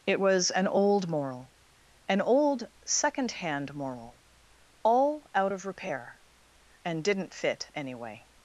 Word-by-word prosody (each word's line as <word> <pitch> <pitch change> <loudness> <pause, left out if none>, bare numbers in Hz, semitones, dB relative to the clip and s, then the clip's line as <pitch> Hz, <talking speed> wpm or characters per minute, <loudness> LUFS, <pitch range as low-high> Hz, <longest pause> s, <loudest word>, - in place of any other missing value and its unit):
It 195 - +3
was 190 -2 +5
an 185 +2 +2
old 200 -2 +3
moral, 130 -5 -5 0.6
an 195 0 +3
old 255 +1 +3 0.2
second 285 -5 +2
hand 140 -5 -5
moral, 125 -4 -10 0.6
all 280 +8 +4
out 195 0 +2
of 195 0 -7
repair, 190 -1 -8 0.6
and 165 -3 -4
didn't 195 -5 0
fit, - - -3
anyway. 125 -7 -10
190 Hz, 130 wpm, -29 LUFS, 140-205 Hz, 0.6 s, was